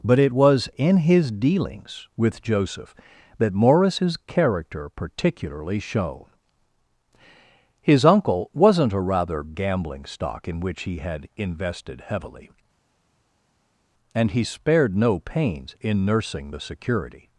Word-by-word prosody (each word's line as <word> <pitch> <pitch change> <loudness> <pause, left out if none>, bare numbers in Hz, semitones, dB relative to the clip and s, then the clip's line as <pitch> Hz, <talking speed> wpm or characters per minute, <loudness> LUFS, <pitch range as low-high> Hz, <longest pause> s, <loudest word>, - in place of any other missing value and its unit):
But 125 +2 +5
it 140 -2 +5
was 135 -2 +5
in 175 +9 +4
his 175 -5 +4
dealings 135 - -3
with 115 -1 0
Joseph 100 -6 -3 0.4
that 110 -4 +1
Morris's 165 - +4
character 80 - -2
particularly 75 +8 -5
shone. 95 - -5 1.6
His 145 -2 +5
uncle 165 - +5
wasn't 165 - +5
a 100 - -1
rather 90 -5 -2
gambling 80 -3 -5
stock - - -9
in 85 -1 -7
which 90 0 -6
he 90 -3 -7
had 80 -5 -9
invested 90 -4 -7
heavily; - - -9 1.6
and 115 -1 +1
he 120 -2 0
spared 150 - +1
no 110 -4 +2
pains 100 - -5
in 105 -3 -1
nursing 100 -9 -2
the 75 - -12
security. - - -6
105 Hz, 120 wpm, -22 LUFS, 90-140 Hz, 1.6 s, But